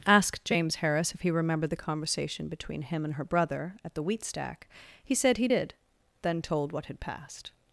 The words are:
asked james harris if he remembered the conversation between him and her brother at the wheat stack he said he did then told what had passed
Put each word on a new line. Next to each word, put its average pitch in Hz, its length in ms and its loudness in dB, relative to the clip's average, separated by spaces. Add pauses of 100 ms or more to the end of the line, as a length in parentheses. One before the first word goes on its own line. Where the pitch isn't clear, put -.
asked - 400 6
james 165 300 2
harris 156 380 0
if - 80 -12
he 180 100 2
remembered 160 380 2
the 170 60 0
conversation 156 720 -4
between 156 340 -8
him 156 240 -2
and 151 100 -4
her 143 80 -6
brother 165 520 0 (100)
at 165 80 -10
the 156 100 -4
wheat 214 220 -2
stack 135 420 -8 (360)
he - 120 -2
said 254 220 4
he 240 100 2
did 226 280 2 (480)
then 170 200 0
told 151 320 -2
what 147 120 -6
had - 140 -10
passed - 520 -10 (220)